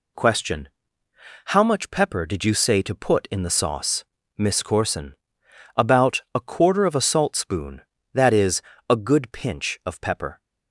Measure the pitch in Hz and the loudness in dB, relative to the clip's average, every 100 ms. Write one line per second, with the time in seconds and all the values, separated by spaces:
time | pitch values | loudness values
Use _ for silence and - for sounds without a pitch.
0 | _ - 117 107 - 76 71 _ _ _ | _ 0 0 0 -6 -8 -10 _ _ _
1 | _ _ - - - 196 226 202 - - | _ _ -20 -20 0 2 2 0 -4 -2
2 | 196 92 82 95 107 104 - 98 - 98 | -2 -2 -4 -2 0 0 2 2 0 -8
3 | - 165 - 98 87 - 87 71 - - | 0 0 0 -6 -2 -2 -2 -4 -4 -6
4 | _ _ _ - 104 - - 107 110 - | _ _ _ -4 -2 -2 0 0 0 -4
5 | 71 _ _ _ _ - - - 113 127 | -10 _ _ _ _ -20 -6 -2 4 4
6 | 127 - _ 123 - - 170 190 190 147 | 4 0 _ -10 -8 2 2 4 0 0
7 | - 160 151 - - 90 71 67 _ _ | 0 0 0 -4 -4 -6 -6 -14 _ _
8 | _ 123 131 107 98 - - - - 117 | _ 2 4 6 2 0 -8 -20 0 0
9 | 101 147 123 - 131 73 - - 92 - | 4 2 2 -8 -6 -6 -8 -8 -10 -6
10 | - 90 71 - _ _ _ | -6 -4 -6 -12 _ _ _